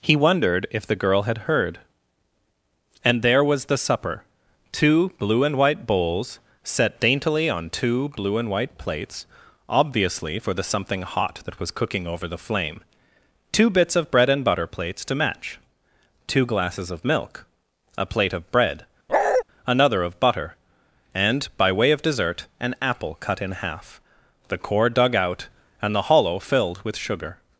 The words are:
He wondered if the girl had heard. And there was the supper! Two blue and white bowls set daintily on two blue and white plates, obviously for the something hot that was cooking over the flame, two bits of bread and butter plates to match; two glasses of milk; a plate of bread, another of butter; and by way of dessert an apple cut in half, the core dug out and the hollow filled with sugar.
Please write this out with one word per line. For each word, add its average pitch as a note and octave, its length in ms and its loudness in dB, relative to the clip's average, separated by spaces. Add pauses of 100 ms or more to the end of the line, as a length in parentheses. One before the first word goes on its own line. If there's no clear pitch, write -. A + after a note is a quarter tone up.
He D3+ 140 4
wondered C#3+ 560 2
if A2 160 -6
the G#2+ 80 0
girl G2 280 2
had A2+ 160 -4
heard. G#2 400 -2 (1300)
And A#2+ 160 4
there A#2+ 220 4
was C#3+ 220 0
the C#3 120 0
supper! - 460 -2 (480)
Two D#3+ 480 2
blue A2 240 2
and D3 140 0
white C#3 280 2
bowls F#2 540 0 (240)
set - 360 0
daintily D3+ 500 0
on E2+ 200 -4
two B2+ 400 -2
blue G#2 280 -4
and A#2 120 -4
white G#2 280 -4
plates, - 500 -8 (420)
obviously G#2 720 0
for G2 180 -4
the F#2+ 80 -4
something F#2+ 400 -4
hot - 420 -4
that - 140 -10
was F2 140 -6
cooking F#2+ 340 -4
over E2+ 220 -6
the E2+ 100 -8
flame, E2+ 420 -4 (680)
two A3+ 180 4
bits F3+ 280 2
of D#3+ 140 -2
bread B2 180 6
and C#3 160 0
butter F2 220 0
plates - 380 -8
to C3 120 -4
match; - 420 -6 (720)
two C3 180 2
glasses F#2 460 -2
of D#2+ 100 -10
milk; - 420 -4 (520)
a F#2+ 100 -2
plate G2 260 0
of E2+ 200 -8
bread, G#2 320 2 (800)
another B2 380 4
of F2 160 -6
butter; F#2+ 360 0 (560)
and A2 360 0 (100)
by F#2+ 140 4
way A2 180 4
of D3+ 140 0
dessert A2 420 -2 (140)
an B2 200 -4
apple A#2+ 360 -4
cut - 260 -4
in F#2+ 80 -4
half, E2+ 500 -8 (480)
the F#2 100 -4
core A2 320 2
dug B2 260 2
out F2+ 320 -2 (340)
and G#2 140 0
the G2 100 0
hollow G2+ 320 4
filled F#2+ 460 -2
with G#2+ 120 -6
sugar. E2 440 -6 (200)